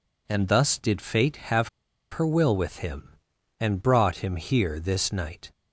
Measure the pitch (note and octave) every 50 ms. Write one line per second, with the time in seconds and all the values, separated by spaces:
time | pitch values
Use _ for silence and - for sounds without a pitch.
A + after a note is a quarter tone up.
0 | _ _ _ _ _ - G#2+ G2+ G2 F#2 G#2 A#2 C#3+ - - - - A2 G#2 G2
1 | - - - A2+ A#2 D3+ - - - - A2+ A2+ A2+ - _ _ _ _ _ _
2 | _ _ - - E3 D#3+ D#3 E3 E3 C3+ G#2 F#2+ F2+ - - - - E2+ D2+ C#2+
3 | - - - _ _ _ _ _ _ _ _ _ A2+ A2 G2+ F#2+ - B2+ C3 A#2+
4 | G#2+ F#2 - - - G2 F#2 E2+ - - C3+ B2 G2 E2 D2+ E2 E2 F#2 F#2+ F2+
5 | - - G#2+ F#2+ E2 D2+ E2+ - - - _ _ _ _